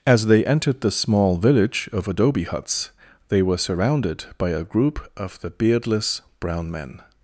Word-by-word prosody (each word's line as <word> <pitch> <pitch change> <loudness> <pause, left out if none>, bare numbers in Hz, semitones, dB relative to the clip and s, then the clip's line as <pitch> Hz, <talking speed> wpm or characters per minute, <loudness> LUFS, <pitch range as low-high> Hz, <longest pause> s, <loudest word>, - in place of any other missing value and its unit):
As 120 -5 +5
they 110 0 +6
entered 140 -1 +1
the 110 - +2
small 100 -2 +2
village - - +3
of - - -4
adobe - - +1
huts - - -4 0.4
they 100 -2 +3
were 90 -1 +1
surrounded 95 - -1
by 90 - -1
a 80 -1 -3
group 115 - -1
of 95 -3 -9
the 85 - -8
beardless 110 +3 0 0.2
brown 85 -1 -5
men. 75 -5 -11
100 Hz, 165 wpm, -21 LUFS, 90-115 Hz, 0.4 s, they